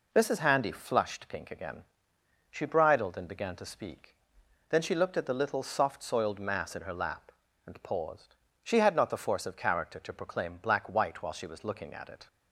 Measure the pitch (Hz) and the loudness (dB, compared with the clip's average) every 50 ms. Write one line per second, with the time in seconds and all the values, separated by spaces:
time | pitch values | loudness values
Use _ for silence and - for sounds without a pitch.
0 | _ _ _ 214 226 - 240 165 151 147 135 135 113 92 80 - - - 131 117 | _ _ _ 4 4 4 -2 0 4 4 4 4 2 -2 -6 -8 -6 2 2 2
1 | 92 - - - - _ - 85 78 - - - 87 76 60 - 90 _ _ _ | 2 2 -6 -14 -12 _ -12 -12 -10 -12 -12 -12 -10 -12 -12 -14 -18 _ _ _
2 | _ _ _ _ _ _ _ _ _ _ - - 156 147 156 160 160 151 147 123 | _ _ _ _ _ _ _ _ _ _ -8 -8 -6 2 4 6 8 8 6 6
3 | 107 92 85 98 90 82 98 - 104 92 87 - 98 - - _ 113 92 73 _ | 4 -4 -6 -8 -10 -10 -8 -6 -6 -6 -6 -8 -12 -14 -12 _ -12 -12 -12 _
4 | - _ _ _ _ _ _ - _ _ _ _ _ _ - 160 165 - 175 165 | -20 _ _ _ _ _ _ -20 _ _ _ _ _ _ 0 0 2 2 2 2
5 | 180 180 - 175 - - 127 127 143 139 - 135 127 - - - 139 139 - - | 2 2 2 -4 -2 -2 0 0 0 0 0 -6 -4 -4 2 2 2 2 2 -6
6 | - - 127 117 110 107 101 101 98 101 101 95 82 - - 87 82 95 87 90 | -6 0 0 2 2 0 -2 -4 -4 -2 -2 -2 -2 -4 -8 -10 -8 -8 -4 -4
7 | 90 80 71 - _ - _ _ _ _ _ _ _ - 90 - - - 104 90 | -4 -4 -4 -8 _ -20 _ _ _ _ _ _ _ -18 -16 -16 -6 -4 -4 -4
8 | 78 80 - - - _ _ _ _ _ _ _ _ - 233 233 214 208 175 156 | -4 -6 -10 -16 -20 _ _ _ _ _ _ _ _ 2 4 6 6 6 6 4
9 | 127 - 117 104 - - 104 90 - 95 90 - - 107 90 85 80 - - 80 | 2 2 0 -4 0 -2 -2 -2 -2 -8 -8 0 2 2 2 2 0 -4 -10 -12
10 | - - 87 - 95 - - 113 92 85 87 85 - 110 107 98 - - 92 110 | -12 -12 -10 -10 -12 -6 -6 -6 -6 -6 -8 -6 0 0 0 0 0 0 2 2
11 | 104 85 - - - 85 80 - - 82 76 - - 107 101 - 82 73 - - | 2 2 -2 -6 -8 -8 -6 -6 -10 -10 -12 -8 -6 -6 -6 -6 -10 -14 -12 -14
12 | - - - - - _ _ _ _ _ | -14 -16 -18 -20 -20 _ _ _ _ _